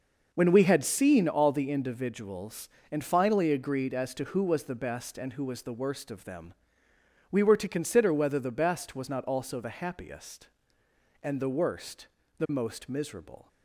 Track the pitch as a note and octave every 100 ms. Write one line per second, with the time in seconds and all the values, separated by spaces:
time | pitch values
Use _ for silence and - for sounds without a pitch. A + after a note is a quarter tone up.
0 | _ _ _ - F3 G3 F#3 E3 - -
1 | C#4 C#4 E3 - D3 C#3 C3+ C#3+ B2+ A#2+
2 | B2+ A2+ G2 F#2 G#2 - - _ _ D3+
3 | C#3+ F3 G3+ G#3 D#3+ C#3+ C3+ C#3 C3 B2+
4 | B2+ - C#3 F#3+ F#3+ D#3 - A#2+ C3 A#2+
5 | - - C3 A#2+ C3+ A#2+ - A#2 C3+ C3+
6 | - G2+ - F2 E2 - _ _ _ _
7 | _ _ _ F#3+ G#3 G#3 G3+ F3 D#3+ A#3+
8 | G#3+ D3+ D3 C#3+ B2+ A#2 E3 F3 - C3
9 | B2+ C3 B2 C3 B2+ B2+ A2+ - F3+ F3
10 | D3+ C#3+ - - - _ _ _ _ _
11 | _ _ D3 C#3 C3+ C3+ E3 E2+ - -
12 | - _ _ _ D#3+ C#3 A2+ - - C3+
13 | D3 F#2+ - - - _